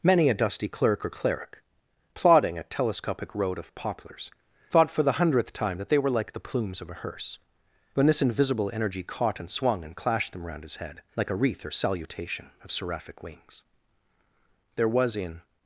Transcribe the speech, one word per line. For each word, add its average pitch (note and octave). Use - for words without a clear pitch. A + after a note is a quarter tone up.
Many E3+
a A#2
dusty G#2
clerk -
or F2
cleric, -
plodding B2+
a D#2+
telescopic -
road F#2
of -
poplars, -
thought D#3+
for -
the C3+
hundredth D3+
time F#2+
that G2
they D3
were C3+
like A#2
the A2
plumes G#2
of E2
a E2+
hearse; -
when C#3
this D3+
invisible A#2
energy G2+
caught -
and F2
swung A2
and D#2
clashed -
them F2
round D#2
his D#2
head D2+
like G#2+
a G2+
wreath A2
or -
salutation -
of -
seraphic -
wings. -
There A2+
was A#2+
in E2+